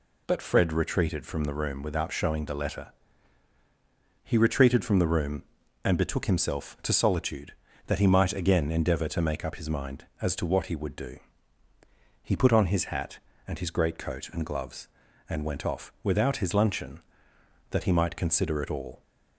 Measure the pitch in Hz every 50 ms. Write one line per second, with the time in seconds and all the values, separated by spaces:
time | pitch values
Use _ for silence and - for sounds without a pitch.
0 | _ _ _ _ _ - 90 - - - - 92 90 82 80 80 78 - - 98
1 | 85 80 - 76 67 - - 80 76 73 71 73 76 73 67 69 71 76 73 78
2 | 78 - - - - 80 78 78 76 73 73 71 73 71 - - 78 - _ _
3 | _ _ _ _ _ _ _ _ _ _ _ _ _ _ _ _ _ _ _ _
4 | _ _ _ _ _ - 123 113 113 110 - - 135 123 123 113 - - 104 92
5 | 87 80 82 80 76 71 73 73 - _ _ _ _ _ _ _ _ 98 92 78
6 | 92 - - 139 - - 92 85 - - 73 71 - - - _ - - 98 -
7 | - 110 92 85 - - 78 69 69 - - _ _ _ _ - _ - 101 80
8 | 101 95 92 95 98 95 - 98 87 95 95 85 73 73 80 82 80 87 85 76
9 | 78 78 - 87 82 78 76 - - 82 - - 78 78 78 73 67 67 67 -
10 | - _ _ _ 113 95 - - 104 82 90 143 - - 85 73 76 73 67 -
11 | 69 62 64 64 - _ _ _ _ _ _ _ _ _ _ _ _ _ _ _
12 | _ _ _ _ _ - 98 85 127 123 113 113 101 85 92 90 - - - 69
13 | - - - - _ _ _ _ _ - 82 - 90 80 - - 82 82 82 -
14 | - 78 65 67 - - - 82 78 76 73 69 65 64 - - - _ _ _
15 | _ _ _ _ _ - 85 76 76 76 73 - - 87 69 - - - _ _
16 | - 101 92 101 117 135 135 - 98 85 - 101 110 107 90 - - 67 71 -
17 | _ _ _ _ _ _ _ _ _ _ _ _ _ _ - 90 - 98 87 85
18 | 85 85 - - 92 82 - - 95 76 78 76 71 - 76 69 67 65 64 -
19 | _ _ _ _ _ _ _